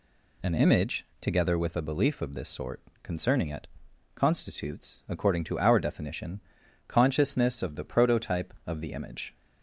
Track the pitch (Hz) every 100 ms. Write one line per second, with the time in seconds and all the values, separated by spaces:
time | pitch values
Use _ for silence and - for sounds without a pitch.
0 | _ _ _ _ 92 85 170 104 95 -
1 | - _ - 90 85 85 85 87 78 78
2 | 123 - 71 69 - - 64 65 - _
3 | - 80 - 139 78 73 - - - -
4 | _ - 147 170 - - 73 76 - -
5 | - 87 101 87 80 80 101 117 78 -
6 | 76 - 85 101 _ _ _ _ - -
7 | 131 135 139 - 123 - 85 76 76 -
8 | 120 117 - 90 90 - - 80 78 71
9 | - - - _ _ _